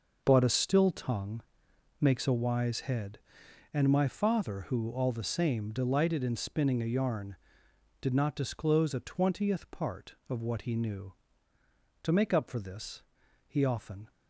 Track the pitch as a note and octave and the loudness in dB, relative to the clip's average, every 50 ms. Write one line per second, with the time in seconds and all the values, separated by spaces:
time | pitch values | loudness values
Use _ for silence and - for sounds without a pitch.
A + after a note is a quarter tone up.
0 | _ _ _ _ _ C#3 C3+ B2+ B2 A#2+ - - - - F#3+ G3 F#3+ F#3+ - - | _ _ _ _ _ 6 6 8 6 4 2 0 0 4 4 4 4 4 0 -2
1 | - - A#2 G2+ G2 G2+ G#2+ A#2 - _ _ _ _ _ _ _ _ _ _ _ | -4 -4 -4 -4 -4 -6 -8 -10 -10 _ _ _ _ _ _ _ _ _ _ _
2 | D3 C#3 C3 - - C#3 B2+ A#2 A#2+ B2 A#2+ A#2+ A#2+ A#2+ A#2 - - - B2+ A#2 | 2 2 2 2 0 0 0 0 0 0 0 0 -2 -2 -4 -4 -4 -4 -4 -4
3 | G#2 G2 G#2 - _ _ - - - - - - - _ - D3 C#3 C#3 C#3 C#3+ | -4 -8 -12 -16 _ _ -20 -20 -20 -20 -20 -20 -20 _ 0 2 4 4 4 4
4 | D3 B2+ - - G#3 G#3+ A#3 A3+ F3+ A2 G2 G2 F#2+ - B2+ A#2 A2 A#2 B2 B2+ | 2 0 0 0 0 2 2 0 -2 -2 -6 -6 -4 -2 -2 -2 -2 -2 -2 0
5 | C3 C3 A#2+ A#2 G#2 - - - F3 D#3 B2 A2 G#2 G#2+ A2 C3 B2+ B2 C3+ C#3+ | -2 0 0 -2 -6 -4 -2 0 0 2 0 0 -2 -4 -4 -2 -2 0 2 2
6 | D#3+ E3+ E3 D3 B2+ B2 A#2+ - - - _ D#3 D3 C#3 B2+ A#2+ A2+ A#2 A#2+ C3 | 2 0 0 -2 0 -2 -2 -4 -6 -4 _ 0 2 2 2 2 0 0 0 0
7 | C3+ B2+ A#2 G#2 G2 G2 G2+ - _ _ _ _ _ _ _ _ _ _ _ _ | 0 0 -2 -4 -6 -10 -12 -14 _ _ _ _ _ _ _ _ _ _ _ _
8 | - C3+ B2 C#3 C#3+ D3 - - C3+ - - - - D#3 D3+ D#3 D#3+ D3 C3 B2 | -2 0 2 2 0 0 -2 -4 -6 -6 -6 -4 0 2 4 4 4 2 -2 -6
9 | - - - - F#3 F#3+ F3+ - G#3 G3+ F#3+ E3+ - _ - - F3 A#2+ F#2 F2 | -8 -6 -2 0 2 2 2 0 -2 -2 -2 -4 -6 _ -8 -6 -4 -4 -4 -8
10 | - - - _ _ - C3 A#2 A2+ A#2 A#2 G#2+ - A#2+ A#2 A2+ A#2 A2 G2+ F#2+ | -14 -20 -20 _ _ -6 -6 -4 -2 -4 -4 -4 -4 -4 -2 -2 -2 -2 -4 -6
11 | G2 F#2+ - _ _ _ _ _ _ _ _ _ _ _ _ _ _ _ _ _ | -10 -12 -16 _ _ _ _ _ _ _ _ _ _ _ _ _ _ _ _ _
12 | - - E3 G3 G#3+ G#3+ F#3 D#3+ B2+ - - A#2+ F#2+ F#2+ F#2 A2 - - - - | -2 0 2 2 2 2 2 0 0 -2 -8 -8 -8 -8 -12 -12 -12 -14 -14 -18
13 | _ _ _ _ _ _ _ _ _ _ - D3 C#3 C3 B2 A2 - - G2 G2 | _ _ _ _ _ _ _ _ _ _ -2 0 0 0 -2 -4 -8 -12 -14 -14
14 | G#2+ - _ _ _ | -14 -18 _ _ _